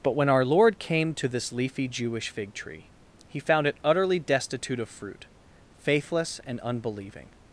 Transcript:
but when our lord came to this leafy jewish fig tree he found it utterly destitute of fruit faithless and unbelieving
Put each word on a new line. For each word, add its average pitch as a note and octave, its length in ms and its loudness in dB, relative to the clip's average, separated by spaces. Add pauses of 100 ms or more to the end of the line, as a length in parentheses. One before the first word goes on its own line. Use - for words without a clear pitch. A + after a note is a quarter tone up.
but B2+ 120 2
when C#3+ 140 4
our C3 160 6
lord F#3+ 340 6
came D#3+ 360 0
to - 120 -4
this A#2+ 240 -2
leafy C3 360 -2
jewish A#2+ 420 -4
fig G#2 260 -8
tree - 360 -14 (380)
he D3+ 120 -8
found D#3 280 2
it C#3+ 160 -2
utterly F3+ 360 4
destitute C3 600 -2
of A2 100 -6
fruit - 380 -14 (480)
faithless D3+ 720 -2
and B2 160 -8
unbelieving G#2+ 720 -6 (220)